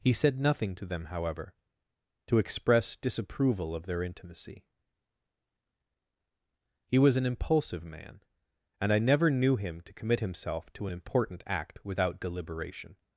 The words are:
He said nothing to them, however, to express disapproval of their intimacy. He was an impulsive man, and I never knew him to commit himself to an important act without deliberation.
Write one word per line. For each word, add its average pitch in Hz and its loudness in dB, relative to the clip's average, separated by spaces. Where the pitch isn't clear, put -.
He 127 4
said 135 2
nothing 135 0
to 98 -8
them, 85 -4
however, 82 -4
to 117 4
express - 2
disapproval 107 -2
of 82 -6
their 87 -2
intimacy. - -10
He 131 2
was 135 8
an 131 0
impulsive 127 -2
man, 82 -14
and 101 2
I 107 6
never 143 4
knew 131 4
him 87 -6
to - -20
commit 113 0
himself 85 -4
to 101 -6
an 95 -4
important 90 -8
act 87 -6
without 92 -2
deliberation. 82 -8